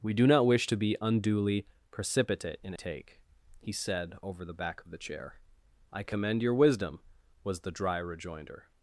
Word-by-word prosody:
"We 110 Hz, -1 st, -2 dB
do 120 Hz, +4 st, +6 dB
not 145 Hz, -2 st, +8 dB
wish 120 Hz, -1 st, +5 dB
to 115 Hz, -, +1 dB
be 105 Hz, +1 st, +1 dB
unduly 105 Hz, -2 st, +1 dB, 0.2 s
precipitate -, -, -1 dB
in 95 Hz, -, -10 dB
take," 85 Hz, -, -10 dB, 0.4 s
he 105 Hz, -, -8 dB
said 90 Hz, -3 st, -3 dB
over 95 Hz, -2 st, -9 dB
the 85 Hz, -1 st, -12 dB
back 90 Hz, -, -6 dB
of -, -, -23 dB
the -, -, -12 dB
chair. -, -, -11 dB, 0.5 s
"I 95 Hz, +1 st, -6 dB
commend 105 Hz, +2 st, -1 dB
your 120 Hz, 0 st, +2 dB
wisdom," 130 Hz, -, +4 dB, 0.4 s
was 95 Hz, -4 st, -4 dB
the 95 Hz, -, -7 dB
dry 90 Hz, +1 st, -2 dB
rejoinder. 85 Hz, -3 st, -10 dB
100 Hz, 175 wpm, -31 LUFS, 90-110 Hz, 0.5 s, not